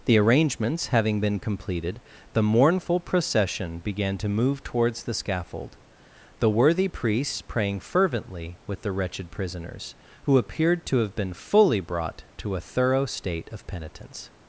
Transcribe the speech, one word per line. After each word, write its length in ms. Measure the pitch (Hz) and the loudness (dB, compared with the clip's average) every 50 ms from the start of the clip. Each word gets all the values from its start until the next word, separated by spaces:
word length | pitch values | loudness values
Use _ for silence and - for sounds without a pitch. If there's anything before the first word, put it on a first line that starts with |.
| - | 2
The 120 | - 117 | 4 4
arrangements 680 | 107 104 110 120 147 160 147 - - 107 117 156 170 - | 6 6 6 6 4 4 2 0 0 -2 -2 -2 -4 -2
having 320 | - 127 117 104 110 107 104 | 2 2 2 2 2 0 0
been 200 | 104 104 104 95 | 0 0 -2 -2
completed, 600 | - 110 101 92 - - 92 85 80 87 101 - - - - - - - - | -2 -4 -4 -4 -4 -4 -4 -2 -2 -4 -6 -6 -14 -20 -20 -20 -20 -2 0
the 100 | 110 107 | 2 2
mournful 560 | 107 110 117 135 156 180 185 - - 175 175 | 4 6 6 6 6 4 2 0 -2 -2 -2
procession 800 | - - - 180 156 - - 110 98 92 - - 98 85 82 85 | -2 0 0 0 0 2 2 2 2 2 0 -6 -6 -6 -6 -6
began 380 | - 107 95 101 98 95 98 95 | -6 -4 -2 -2 -2 -2 -2 -2
to 100 | - 101 | -2 -2
move 340 | 101 107 120 135 139 139 - | 0 2 0 0 0 -4 -8
towards 400 | - - 120 117 120 113 - | -4 0 0 0 0 0 -4
the 120 | - - 107 | -8 -6 -6
scaffold, 640 | - - - 95 90 87 - - 85 80 - - - - - - - - - - - - - - - | -6 -4 -4 -4 -4 -4 -8 -10 -10 -10 -10 -14 -20 -20 -20 -20 -20 -20 -20 -20 -20 -20 -20 -4 2
the 100 | 117 110 | 2 2
worthy 380 | 104 110 123 151 170 175 196 185 | 4 6 6 6 4 4 0 -2
priests 540 | - - - 117 104 117 143 - - - | -2 -2 -2 0 0 0 -2 -4 -6 -10
praying 380 | - - - 120 104 101 101 95 | -12 -6 -2 -2 0 0 -2 -4
fervently 760 | - - - 180 196 170 139 107 - - 92 87 82 82 90 - - | -8 -2 0 2 2 2 0 -4 -6 -8 -10 -10 -10 -10 -12 -12 -8
with 140 | - 101 - | -8 -8 -4
the 120 | - 107 | -4 -4
wretched 380 | 92 95 95 90 - - 92 82 | -2 0 -2 -2 -4 -8 -10 -10
prisoners, 640 | - - 98 87 87 87 82 82 - 95 - - - - - - - - | -6 -6 -6 -6 -6 -8 -10 -10 -12 -12 -14 -14 -16 -18 -20 -20 -20 -6
who 160 | - - 135 131 | 2 4 4 4
appeared 480 | - - - - 160 165 175 170 - | 4 2 -2 0 2 2 2 0 -2
to 120 | - 139 120 | 0 0 0
have 160 | 113 101 - | 0 0 -2
been 200 | - 98 95 87 | -4 -4 -4 -6
fully 460 | - - - - 214 214 170 120 98 | -10 -6 2 4 6 6 6 4 0
brought 440 | 85 - 87 85 82 82 - - - - - - | -2 -2 -4 -4 -4 -4 -8 -10 -20 -18 -18 -10
to 180 | - 104 95 | -6 -4 -4
a 60 | 87 | -4
thorough 420 | - - - 131 127 127 131 135 139 | -6 -4 0 0 2 2 2 0 0
state 460 | 131 - - - 95 85 82 - - | -4 -6 -6 -4 -4 -4 -4 -6 -8
of 140 | 113 - - | -12 -12 -10
penitence. 640 | - 92 87 78 76 - - - - 135 - - - - - - | -10 -10 -8 -10 -10 -12 -16 -18 -16 -16 -16 -18 -18 -20 -20 -20